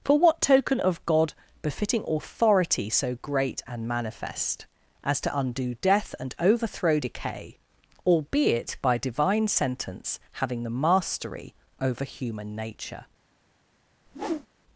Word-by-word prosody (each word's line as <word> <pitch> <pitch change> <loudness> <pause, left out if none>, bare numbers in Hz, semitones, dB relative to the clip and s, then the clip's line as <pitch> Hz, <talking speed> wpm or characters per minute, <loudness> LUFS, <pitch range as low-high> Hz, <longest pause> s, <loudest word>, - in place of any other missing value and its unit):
For 285 +1 +5
what 330 0 +5
token 270 -1 +5
of 185 -2 0
God 160 -1 +3 0.3
befitting 210 - -1
authority 180 - +2
so 125 +2 +2
great 135 -3 -1
and 120 -2 -6
manifest, 120 -2 -3 0.4
as 140 0 +2
to 145 - -1
undo 125 -1 -2
death 195 - +2
and 130 0 -6
overthrow 190 -5 +3
decay, 125 -5 -6 0.5
albeit 165 - +2
by 125 -2 +3
Divine 170 - +1
sentence 125 -10 0
having 125 -3 -3
the 115 - -5
mastery 165 +9 0 0.2
over 130 +1 -1
human 105 -6 -7
nature? 110 0 -9
145 Hz, 115 wpm, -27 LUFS, 125-190 Hz, 0.5 s, For